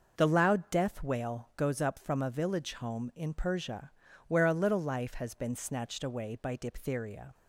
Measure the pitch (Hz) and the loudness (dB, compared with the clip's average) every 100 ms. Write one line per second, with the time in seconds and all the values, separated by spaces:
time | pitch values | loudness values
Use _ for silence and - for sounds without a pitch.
0 | _ - 156 170 180 208 - 175 196 - | _ 4 6 8 6 4 2 2 2 -2
1 | 139 123 117 117 - - 143 139 143 - | -2 0 -2 -6 -10 -2 0 2 0 -2
2 | - 139 135 127 175 185 - - 120 113 | -2 0 0 -2 -2 -2 -4 -8 -6 -4
3 | 120 - 156 156 175 180 - 110 139 _ | -6 -6 -6 -2 -2 -2 -4 -10 -12 _
4 | _ - _ 165 165 165 202 202 151 131 | _ -20 _ 4 4 4 2 2 0 -2
5 | 123 - 120 - 120 120 - 131 117 - | -4 -4 -6 -4 -4 -4 -4 -6 -4 -6
6 | 135 123 110 117 131 127 120 - - 127 | -6 -4 -6 -6 -6 -4 -6 -6 -4 -4
7 | 110 104 131 - | -4 -10 -16 -18